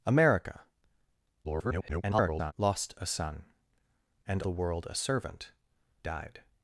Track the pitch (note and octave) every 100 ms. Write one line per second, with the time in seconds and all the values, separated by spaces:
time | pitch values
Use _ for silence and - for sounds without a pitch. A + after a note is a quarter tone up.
0 | - C#3 D#3+ G2 - - - _ _ _
1 | _ _ _ _ D#2+ D#2 A#2 G2 - E2
2 | G2 G#2+ F#2 D#2 D#2 - G2+ G2 - -
3 | - - D#2 D2+ - _ _ _ _ _
4 | _ _ - F#2+ F#2+ F2 F2 E2+ - -
5 | - C3+ - - - _ _ _ _ _
6 | D#2+ D#2+ - - _ _